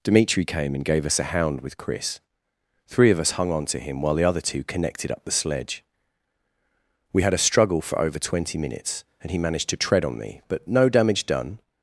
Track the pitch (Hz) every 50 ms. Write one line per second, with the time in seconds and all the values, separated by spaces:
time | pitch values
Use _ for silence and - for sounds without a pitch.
0 | _ 101 104 110 113 - - 98 85 - - 82 73 71 69 69 69 80 78 78
1 | 69 73 - - 73 - 87 87 82 78 71 64 64 67 - - - - 62 -
2 | - - - - _ _ _ _ _ _ _ _ _ _ _ _ _ _ - -
3 | 123 117 98 80 80 - - - 90 87 82 78 73 - - 67 65 73 67 67
4 | 71 76 76 80 85 90 87 85 - - - 67 69 - - 90 85 - - -
5 | - 64 60 - _ - - - - 80 73 65 62 - - - _ _ _ _
6 | _ _ _ _ _ _ _ _ _ _ _ _ _ _ _ _ _ _ _ _
7 | _ _ - 98 90 98 90 87 - - - 120 110 98 90 80 - - - -
8 | - 80 71 76 - - - 87 82 - - 80 78 67 - - - - - -
9 | - _ _ _ - 80 92 85 85 82 82 76 - - - - - - 104 92
10 | 73 69 60 55 53 52 - - _ _ - - - - 120 127 131 131 117 120
11 | 110 110 101 - - - 78 65 62 71 104 - _ _ _ _